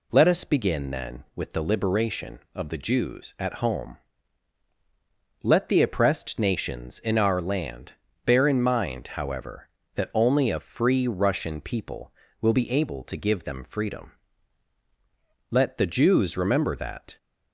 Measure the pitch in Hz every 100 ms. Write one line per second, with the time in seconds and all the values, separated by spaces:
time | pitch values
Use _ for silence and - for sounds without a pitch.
0 | _ 123 165 175 - 139 101 78 69 67
1 | 62 62 - - - 87 78 104 95 101
2 | 113 - - 57 _ - 78 78 - 127
3 | 78 52 - - 92 - 120 85 57 57
4 | _ _ _ _ _ _ _ _ _ _
5 | _ _ _ _ 104 175 - 190 127 -
6 | 120 156 - - 104 90 - 64 62 -
7 | 113 110 101 90 87 98 71 58 - _
8 | _ _ - 123 147 131 123 123 82 64
9 | 64 - 69 65 62 50 - _ _ -
10 | - 113 117 143 127 80 - - 117 131
11 | 127 92 98 95 85 78 - 120 - 57
12 | 57 _ _ _ 110 113 - 135 151 69
13 | - 80 101 101 78 65 62 - 107 -
14 | - _ _ _ _ _ _ _ _ _
15 | _ _ _ _ _ 117 131 - 92 120
16 | 160 175 90 92 92 135 151 67 57 52
17 | - - _ _ _